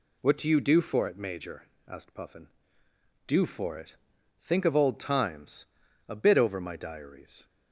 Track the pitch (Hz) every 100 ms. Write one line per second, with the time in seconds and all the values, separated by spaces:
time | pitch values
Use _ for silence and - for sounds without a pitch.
0 | _ _ 127 143 151 156 117 165 - 127
1 | 98 90 98 87 87 73 _ _ _ 90
2 | - - 90 - 78 _ _ _ _ _
3 | _ _ - 139 117 - 92 78 80 _
4 | _ _ _ _ - 185 175 143 143 113
5 | - 139 104 76 76 - - _ _ _
6 | - 107 202 170 113 95 90 82 85 78
7 | 71 69 - - - _ _